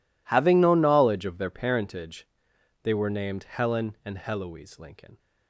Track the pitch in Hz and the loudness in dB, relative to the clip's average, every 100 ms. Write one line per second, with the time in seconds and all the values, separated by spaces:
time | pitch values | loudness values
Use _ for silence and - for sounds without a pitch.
0 | _ _ - 120 160 180 175 170 151 147 | _ _ -2 2 4 6 6 4 4 6
1 | 127 98 98 87 92 - 123 123 98 92 | 4 2 -6 -6 -8 -4 -2 -2 -4 -10
2 | 82 - _ _ _ _ _ _ 113 107 | -12 -16 _ _ _ _ _ _ -4 -2
3 | 104 101 98 98 - - 120 117 113 107 | -2 -2 -4 -8 -10 -4 -2 -2 -4 -8
4 | 101 98 - 107 90 80 - - 80 - | -12 -10 -8 -8 -8 -12 -18 -18 -20 -20
5 | - - _ _ | -20 -20 _ _